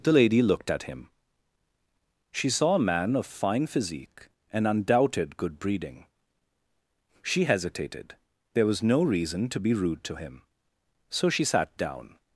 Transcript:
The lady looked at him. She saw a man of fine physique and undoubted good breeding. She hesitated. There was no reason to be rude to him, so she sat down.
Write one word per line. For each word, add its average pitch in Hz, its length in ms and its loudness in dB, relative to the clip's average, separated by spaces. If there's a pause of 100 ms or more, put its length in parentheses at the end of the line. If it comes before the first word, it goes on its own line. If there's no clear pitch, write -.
The 160 100 4
lady 123 320 6
looked 92 280 2
at 76 140 -2
him. 64 260 -14 (1200)
She - 200 -2
saw 160 240 2
a 143 120 2
man 90 300 0
of 120 80 -2
fine 113 420 -2
physique 85 640 -6 (240)
and 107 140 0
undoubted 107 720 0
good 82 200 -6
breeding. 80 460 -6 (1160)
She 180 220 0
hesitated. 87 720 -2 (380)
There 113 140 4
was 107 160 0
no 123 200 2
reason 90 460 -2
to - 120 -6
be 113 120 0
rude 90 320 0
to 80 120 -10
him, 64 260 -14 (680)
so - 200 0
she 160 160 0
sat 80 340 0
down. 65 380 -8 (180)